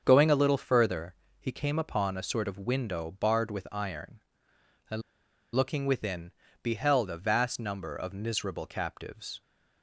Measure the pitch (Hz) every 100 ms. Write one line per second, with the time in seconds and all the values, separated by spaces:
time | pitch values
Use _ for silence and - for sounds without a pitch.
0 | - 131 156 143 143 139 - 123 110 87
1 | 85 _ _ _ - - 143 151 156 107
2 | 98 92 - 117 104 95 101 135 117 85
3 | 82 92 107 113 110 101 - 104 101 80
4 | - 110 _ _ _ _ _ _ _ 110
5 | - _ _ _ _ 120 131 143 139 131
6 | 104 87 85 _ _ _ 120 107 143 139
7 | 98 85 104 113 123 - 107 101 82 73
8 | 90 98 110 110 101 85 80 - 85 -
9 | - - - - _ _ _ _